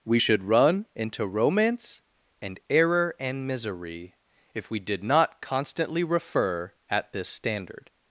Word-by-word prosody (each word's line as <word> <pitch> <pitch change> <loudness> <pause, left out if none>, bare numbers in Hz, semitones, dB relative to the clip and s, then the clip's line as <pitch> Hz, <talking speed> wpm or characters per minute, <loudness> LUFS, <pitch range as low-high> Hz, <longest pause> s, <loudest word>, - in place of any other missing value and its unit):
We 115 +1 +3
should 110 -4 +4
run 145 - +4
into 110 -2 -3
romance, 215 - +1 0.4
and 95 -1 -9
error, 170 +1 +4
and 130 0 -5
misery, 90 -9 -6 0.4
if - - -8
we 110 -1 -3
did 100 -1 -4
not 150 +10 +3
constantly 150 +5 -2
refer 95 - -1 0.2
at - - -2
this - - -2
standard. 105 -5 -3
115 Hz, 135 wpm, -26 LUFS, 100-165 Hz, 0.4 s, should